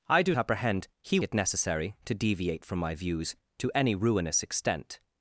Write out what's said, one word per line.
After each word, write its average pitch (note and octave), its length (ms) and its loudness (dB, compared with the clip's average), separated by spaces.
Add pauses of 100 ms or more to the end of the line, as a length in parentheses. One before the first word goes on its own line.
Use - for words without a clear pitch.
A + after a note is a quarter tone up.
I E3+ 140 6
do F3 120 4
apprehend A2 520 0 (140)
he F#3+ 200 2
it - 120 -4
necessary F#2 640 -2 (100)
to B2 80 -2
deviate F2+ 500 0
from F#2 160 -4
my E2 140 -2
views E2 420 -4 (240)
to B2+ 160 -2
any C3 180 2
ruinous F#2+ 480 0
extent. - 600 -6 (180)